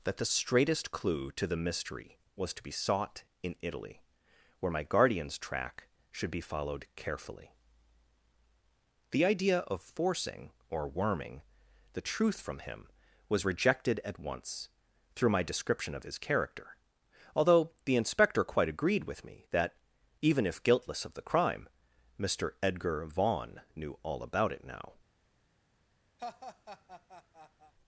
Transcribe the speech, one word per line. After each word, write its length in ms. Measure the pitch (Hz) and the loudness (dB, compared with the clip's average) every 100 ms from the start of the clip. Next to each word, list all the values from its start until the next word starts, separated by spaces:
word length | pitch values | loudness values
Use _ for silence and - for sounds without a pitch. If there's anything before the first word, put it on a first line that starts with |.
That 140 | - - | -4 -2
the 80 | |
straightest 640 | 117 - - 123 151 156 - | -2 0 4 4 4 0 -4
clue 400 | - 101 76 67 | -2 0 0 -2
to 140 | - | -4
the 120 | 90 82 | -2 0
mystery 600 | 85 - - 64 - - _ | 0 -2 -6 -10 -14 -20 _
was 180 | - 90 | -6 -6
to 100 | - | -4
be 80 | 73 | -8
sought 520 | - - 98 - - - _ | -4 0 0 0 -8 -20 _
in 120 | 90 - | -8 -6
Italy, 400 | 85 69 50 50 _ _ _ _ _ _ | -6 -6 -10 -14 _ _ _ _ _ _
where 120 | 90 | -2
my 120 | 78 | -2
guardian's 540 | 76 98 127 95 73 - | 2 6 6 4 -4 -8
track 520 | - 67 62 - - _ _ | -6 -6 -6 -10 -20 _ _
should 200 | - 92 | -6 -4
be 100 | 85 | -4
followed 460 | - 76 73 71 - - | -4 -4 -4 -6 -10 -10
carefully. 560 | - 73 - - - _ _ _ _ _ _ _ _ _ _ _ _ _ _ _ _ | -6 -6 -8 -14 -18 _ _ _ _ _ _ _ _ _ _ _ _ _ _ _ _
The 140 | 131 180 | 2 4
idea 320 | 202 190 180 - | 4 2 2 0
of 140 | 92 | -6
forcing, 680 | - - 180 175 - 50 65 _ _ | -6 0 0 0 -4 -8 -16 _ _
or 180 | 82 71 | -4 -2
worming, 540 | 76 104 87 58 65 - _ _ - _ | 0 0 0 -4 -12 -18 _ _ -20 _
the 100 | - | -8
truth 380 | - - 220 - | -6 0 2 0
from 200 | - 69 | -6 -8
him 280 | - 53 52 _ _ _ _ | -8 -12 -14 _ _ _ _
was 180 | 104 | 2
rejected 560 | 95 87 127 127 - 113 | 2 2 2 4 0 0
at 160 | 101 92 | -4 -6
once 500 | 73 65 - - - _ _ _ _ - | -8 -8 -8 -12 -14 _ _ _ _ 2
through 140 | 120 | 4
my 120 | 101 | 4
description 540 | 82 - - 117 - 69 | 2 -4 0 -2 -2 -8
of 80 | |
his 160 | - - | -10 -12
character; 580 | - 139 71 - - - _ _ _ - - - | -2 0 0 -8 -16 -20 _ _ _ -20 -6 2
although 360 | 156 170 160 _ - | 6 6 6 _ 2
the 100 | 123 | 2
Inspector 480 | 113 - 214 - | 2 4 4 4
quite 240 | 95 - 80 | 2 2 2
agreed 380 | 78 165 208 - | 2 0 0 -2
with 180 | 69 | -10
me, 240 | 55 50 _ | -12 -20 _
that, 240 | 87 85 _ _ _ _ _ | 0 0 _ _ _ _ _
even 240 | 151 135 95 | 2 4 2
if 160 | - | 0
guiltless 440 | - 123 - 76 73 | 4 4 2 -8 -8
of 80 | |
the 80 | - | -10
crime, 480 | - 160 160 53 - _ _ _ _ - | -2 0 2 -2 -12 _ _ _ _ -6
Mister 400 | 95 - 82 - | -4 -2 -4 0
Edgar 440 | 98 90 87 78 80 | -2 0 -2 -2 -4
Vaughan 560 | 80 104 87 57 50 - 78 | 0 2 2 -4 -14 -16 -10
knew 200 | 76 - | -10 -8
all 180 | 80 67 | -6 -6
about 280 | 60 92 107 | -2 0 0
it 140 | - - | -2 -10
now. 300 | - - - _ _ _ _ _ _ _ _ _ _ _ _ 240 - 262 - - 190 _ 180 _ 185 _ 165 156 _ 151 _ | -14 -14 -18 _ _ _ _ _ _ _ _ _ _ _ _ -12 -12 -18 -18 -18 -18 _ -20 _ -20 _ -20 -20 _ -20 _